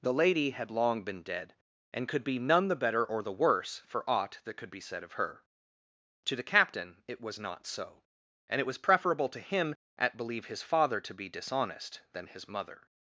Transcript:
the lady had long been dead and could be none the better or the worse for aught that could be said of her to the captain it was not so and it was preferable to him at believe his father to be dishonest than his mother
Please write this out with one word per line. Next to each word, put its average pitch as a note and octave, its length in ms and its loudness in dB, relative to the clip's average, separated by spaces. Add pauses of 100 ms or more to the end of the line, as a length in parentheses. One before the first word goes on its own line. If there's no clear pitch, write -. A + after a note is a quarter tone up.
the B2+ 120 0
lady D#3 380 4
had A#2 200 -6
long A2+ 320 2
been F#2+ 180 -6
dead F2+ 320 -6 (400)
and A#2+ 140 -2
could C#3 160 -2
be C3 160 -2
none E3 280 4
the F#3 80 2
better A#2 300 2
or A2 160 -2
the G2+ 100 -4
worse G2 480 2
for - 300 -6
aught G2+ 360 0
that A2 120 -10
could F#2+ 140 -12
be F#2+ 80 -12
said F2 240 -8
of F2 100 -16
her E2 300 -4 (840)
to C3+ 100 0
the A#2 80 -6
captain F#2 640 2
it - 140 -8
was G#2+ 160 -6
not G2 300 -8
so F2 360 -8 (440)
and A#2+ 120 0
it B2+ 80 0
was C3 100 -4
preferable E3 520 4
to B2 100 -8
him D#3+ 360 0 (220)
at A#2+ 200 0
believe A#2 280 -4
his G#2+ 180 -8
father D3 380 4
to - 120 -12
be F#2+ 160 -10
dishonest - 720 -4 (120)
than F2+ 140 -8
his - 200 -16
mother G2+ 400 -8 (180)